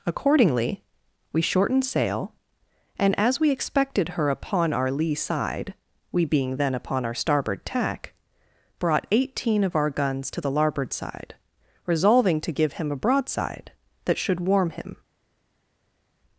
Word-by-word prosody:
Accordingly 175 - +2 0.5
we 160 - +2
shortened 200 +10 +2
sail, 265 - -1 0.7
and 195 -1 +3
as 240 +7 +2
we 310 -2 +4
expected 270 - 0
her 150 -3 0
upon 165 +3 0
our 130 -1 0
lee 150 +2 -1
side, 150 - -3 0.4
we 175 -1 +2
being 135 -4 0
then 140 -2 0
upon 130 0 -3
our 115 - -3
starboard 135 - -1
tack, - - -3 0.7
brought 160 -3 +1
eighteen 230 -2 +1
of 190 - -1
our 150 -1 +2
guns 135 -2 -2
to - - -5
the 140 - -2
larboard 150 -2 0
side, - - -7 0.5
resolving 185 0 +4
to 170 - -3
give 155 -1 0
him 150 -3 -4
a 145 - -3
broadside 265 - -1 0.3
that - - +1
should 180 -3 -1
warm 185 -1 +2
him. - - -11
165 Hz, 145 wpm, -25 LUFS, 140-205 Hz, 0.7 s, we